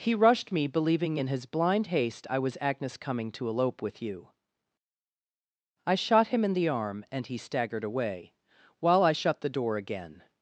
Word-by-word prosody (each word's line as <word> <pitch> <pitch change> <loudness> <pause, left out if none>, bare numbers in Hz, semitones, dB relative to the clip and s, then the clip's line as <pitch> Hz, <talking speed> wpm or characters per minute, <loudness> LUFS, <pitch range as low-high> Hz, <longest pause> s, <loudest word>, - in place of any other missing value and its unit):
He 230 0 +2
rushed 230 +1 +6
me, 160 -6 +1
believing 160 +2 +1
in 135 -2 -1
his 130 -1 -3
blind 180 - +1
haste 120 -10 -1
I 130 - 0
was 130 -2 -2
Agnes 140 -2 -2
coming 120 -6 -5
to 120 +1 -5
elope 125 +2 -1
with 105 - -6
you. 100 -6 -8 1.6
I 180 - +4
shot 220 +4 +5
him 240 -1 +1
in 200 -2 +2
the 175 -3 +2
arm, 105 -6 -3
and 130 -2 -5
he 125 - -7
staggered 115 -1 -4
away, 105 -6 -4 0.5
while 175 +3 +6
I 165 - +7
shut 155 0 0
the 145 - -2
door 120 -5 -1
again. 95 -6 -8
135 Hz, 185 wpm, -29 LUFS, 115-170 Hz, 1.6 s, I